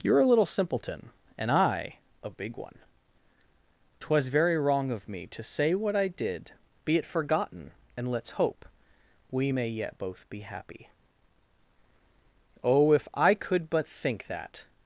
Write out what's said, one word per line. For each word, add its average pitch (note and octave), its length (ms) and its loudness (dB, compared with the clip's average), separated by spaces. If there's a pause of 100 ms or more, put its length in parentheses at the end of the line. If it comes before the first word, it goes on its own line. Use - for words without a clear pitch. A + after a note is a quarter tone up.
You're A3 160 4
a C4+ 80 6
little A#3 200 6
simpleton, - 640 -4 (280)
and A2+ 140 -2
I C3+ 460 2 (260)
a G#2+ 80 -8
big G2 260 -8
one. - 220 -12 (1200)
'Twas C#3+ 300 2
very D#3+ 280 2
wrong C#3 320 2
of A2+ 180 -6
me F#2 200 -8
to - 160 -10
say D3+ 320 0
what G#3 200 -2
I G3 120 0
did. G#2 460 -6 (320)
Be D#3 120 2
it D#3+ 80 -2
forgotten, D3 640 -2 (260)
and B2 140 -4
let's A#2+ 220 -4
hope - 340 -2 (640)
we C3+ 220 0
may C3 180 0
yet A2 320 -6
both - 320 -8
be G#2 120 -10
happy." - 500 -14 (1700)
"Oh, C#3+ 300 6
if C#3+ 220 2
I E3+ 180 4
could F3+ 380 -2
but D#3 160 0
think - 400 -6
that!" - 400 -10 (180)